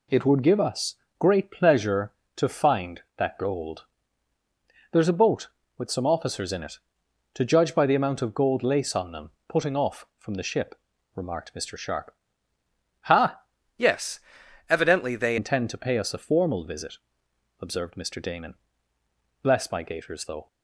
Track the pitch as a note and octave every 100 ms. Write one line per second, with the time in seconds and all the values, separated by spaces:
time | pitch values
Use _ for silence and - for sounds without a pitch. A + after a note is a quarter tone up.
0 | _ B2+ C3 C#3 C3 G#3 D#3+ - - -
1 | _ _ E3+ G3 G3 - F3 C#3 G#2 G2
2 | G#2 _ _ - C#3 - D3 A2+ F2 E2+
3 | _ - F2+ - F#2+ F#2 D#2+ D#2+ _ _
4 | _ _ _ _ _ _ _ _ _ E3
5 | D#3+ F3 A3 C#3 - _ _ - B2 -
6 | C3 E3 C3 - F#2 F#2 D2+ - _ _
7 | _ _ _ - B2 D#3+ E3 - C#3 C3+
8 | C#3 C3+ A#2 - C3+ C3 A#2+ C#3+ C3 F#2+
9 | F2+ D#2+ D2+ _ _ D#3+ D#3 C#3 B2+ -
10 | - _ - G2 - D3 - - _ _
11 | _ - F2+ E2 - - - - - D#2+
12 | - _ _ _ _ _ _ _ _ _
13 | - F3+ - - _ _ _ - A#3 -
14 | - - _ - - - _ D#3+ D#3+ F#3
15 | B2+ A#2 A#2 A#2 G#2+ C3+ A#2 - B2+ A#2+
16 | F#2+ A2 - D#3 F3 G2 D#2+ D#2 D#2+ -
17 | _ _ _ _ _ _ F2 F2+ F2 -
18 | F2 - F2+ E2+ D#2+ - _ _ _ _
19 | _ _ _ _ C3+ B2+ - F2 E2+ E2
20 | - D#2+ - D2+ - _